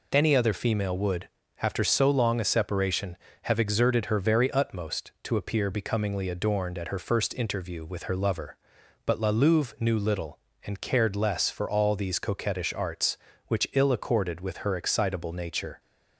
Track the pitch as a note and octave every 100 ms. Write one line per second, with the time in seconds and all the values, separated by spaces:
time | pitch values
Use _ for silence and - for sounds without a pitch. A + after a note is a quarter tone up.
0 | _ C#3+ D#3 C3+ A#2 G2+ A#2+ G#2+ G2 F#2
1 | G2+ F2+ - _ _ _ A2 - G#2+ -
2 | C#3 C#3 A#2 A#2 G#2 A#2 G#2 G2 F#2+ -
3 | F#2+ F2 - - - A2 G#2 G#2 B2 A#2+
4 | G#2 G#2 G2 A2+ B2+ C3+ C#3+ F#2 E2 -
5 | - _ - A2 - A2 G2+ G2+ - A2
6 | G#2 G2+ F#2+ F2+ G#2 G2+ F2+ F2 E2 G2
7 | - A#2 - - A2+ G2+ F2 E2+ D#2+ F2
8 | - F#2 G2+ E2+ D2 - _ - - _
9 | - A2 G#2+ G#2+ D3 D#3+ C3+ - A#2 A2+
10 | G#2 G2 D#2+ - _ _ - G2 - B2+
11 | A2+ G2+ G#2+ F2 - - G#2 G#2+ G#2 G2+
12 | F#2+ F2 - G2 - F#2 E2+ - F2+ E2
13 | - - - _ _ A2+ - C3+ C#3 B2
14 | - A2+ F#2+ E2 F#2 - G2+ F2+ - -
15 | G2+ F2 E2+ F2 E2+ - D#2+ - _ _
16 | _